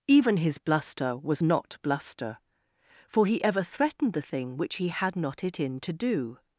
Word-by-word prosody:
Even 280 -7 +8
his 160 -4 +1
bluster 145 -5 0
was 150 +4 -1
not 165 0 +2
bluster, 140 -5 -3 0.7
for 215 -1 +5
he 215 +2 +1
ever 200 -2 +3
threatened 285 - 0
the 150 - -1
thing 130 -1 -6
which - - -2
he 180 -2 -1
had 190 +2 -1
not 155 +1 -4
it 185 -2 -3
in 130 -3 -2
to 175 - -3
do. 140 - -2
160 Hz, 180 wpm, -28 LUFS, 140-195 Hz, 0.7 s, Even